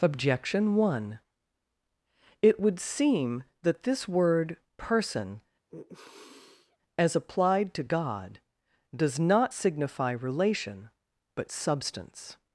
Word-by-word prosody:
Objection 145 +7 +2
one: 120 - +1 1.2
It 215 0 +7
would 200 -3 +2
seem 160 - 0 0.2
that 165 -1 0
this 265 +1 -1
word 170 -2 +2 0.2
"person," 110 - -2 1.6
as 170 -1 +3
applied 190 +3 +1
to 155 - -4
God, 105 - -4 0.6
does 155 -2 0
not 205 +9 +4
signify 145 - -1
relation, 130 - -2 0.4
but - - -7
substance. 140 -4 -5
165 Hz, 90 wpm, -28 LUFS, 130-200 Hz, 1.6 s, It